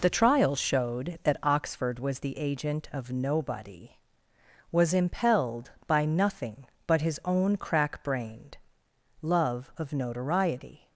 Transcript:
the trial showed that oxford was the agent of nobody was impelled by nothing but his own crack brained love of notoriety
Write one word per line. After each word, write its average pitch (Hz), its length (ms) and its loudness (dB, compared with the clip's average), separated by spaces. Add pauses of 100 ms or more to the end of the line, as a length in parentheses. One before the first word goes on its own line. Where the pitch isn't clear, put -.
the 180 80 4
trial 226 460 4
showed 127 680 -2
that 143 180 4
oxford 135 560 0
was 135 200 -2
the 139 160 -4
agent 147 560 -4
of 123 200 -8
nobody 127 800 -4 (800)
was 170 240 2
impelled 175 760 2 (160)
by 151 200 2
nothing 156 600 0 (220)
but 160 140 4
his 156 220 0
own 185 320 2
crack - 480 -2
brained 117 540 -6 (640)
love 151 560 0
of 151 160 -6
notoriety 131 1000 -2